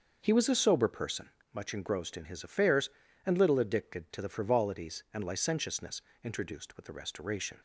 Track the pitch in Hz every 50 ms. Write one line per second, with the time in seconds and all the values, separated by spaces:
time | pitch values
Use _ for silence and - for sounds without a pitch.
0 | _ _ _ _ - - 214 240 233 - 262 - - - 185 127 113 104 - -
1 | - - - - - - _ _ _ _ _ 104 104 - - 104 90 - 104 92
2 | 82 - - 87 80 80 92 90 - - - - 202 190 143 139 135 - _ _
3 | _ _ _ _ _ 196 180 180 196 170 143 131 117 95 101 104 - _ - 90
4 | 80 _ - - 95 98 - - 101 101 123 120 107 101 92 - 85 82 - -
5 | - _ - 107 101 87 92 - - - 165 156 - - - - 87 - - -
6 | _ _ _ _ - 120 110 - 98 80 80 71 - - - - - - 78 76
7 | 73 - - - 76 95 107 95 - - - -